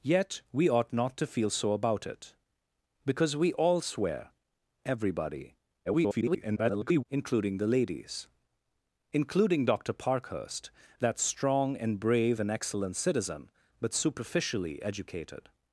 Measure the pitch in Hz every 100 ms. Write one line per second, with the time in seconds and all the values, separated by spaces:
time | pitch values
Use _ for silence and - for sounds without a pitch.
0 | 127 180 98 - _ 127 170 120 117 117
1 | 127 - 151 - 107 - 107 104 117 104
2 | - - - _ _ _ _ _ _ _
3 | - 131 160 147 175 - 165 175 - -
4 | 92 67 - _ _ _ _ _ - 123
5 | 104 85 78 73 - _ _ _ - 147
6 | 185 214 - 180 110 104 110 101 120 170
7 | 120 139 139 117 101 95 104 127 104 69
8 | - - - _ _ _ _ _ _ _
9 | _ 147 143 180 214 165 123 104 - -
10 | - 131 - 71 53 - - _ - _
11 | 117 - - - 139 139 135 139 113 104
12 | 107 120 117 110 104 110 - 104 98 87
13 | 185 147 92 76 67 _ _ _ 113 -
14 | 160 - 113 175 - 110 85 73 104 101
15 | 92 87 78 - - _ _